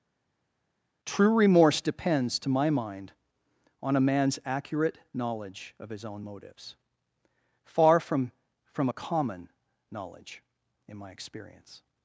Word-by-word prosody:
True 210 +2 +3
remorse 175 -9 +6
depends, 150 -6 -2
to - - -8
my 135 +4 +1
mind, 100 -9 -5 0.7
on 135 +1 -1
a - - +2
man's 135 0 +1
accurate 145 +4 -3
knowledge 110 -6 -8
of 110 - -16
his 110 +1 -12
own 105 -1 -12
motives 100 -1 -16 0.9
far 165 +1 +5
from 130 -7 -4 0.3
from 140 -4 -3
a 125 - -1
common 120 - -5 0.4
knowledge, - - -14 0.5
in 105 - -18
my 100 -1 -16
experience. 90 - -17
135 Hz, 120 wpm, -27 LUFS, 105-155 Hz, 0.9 s, remorse